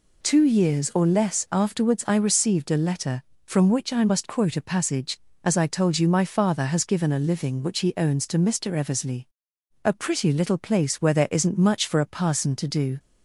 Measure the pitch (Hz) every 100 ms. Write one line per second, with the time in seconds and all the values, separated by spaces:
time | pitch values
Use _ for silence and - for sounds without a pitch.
0 | _ _ - 294 302 220 170 143 143 175
1 | 170 190 214 - - 185 208 - 226 233
2 | - 208 208 - 233 180 143 151 165 180
3 | 139 131 _ - - 190 185 247 - 247
4 | 214 190 - - 185 151 - 180 - 135
5 | 131 - - - 180 170 160 - 185 156
6 | 165 185 190 - 196 151 135 165 - 190
7 | 160 139 147 170 135 131 147 - 180 180
8 | 160 139 - 170 185 220 202 165 147 131
9 | 135 123 - _ _ _ _ _ 220 202
10 | - 330 175 143 175 185 - 170 143 -
11 | 160 156 147 165 175 - 196 208 - 156
12 | 151 - 175 143 143 135 147 151 135 131
13 | _ _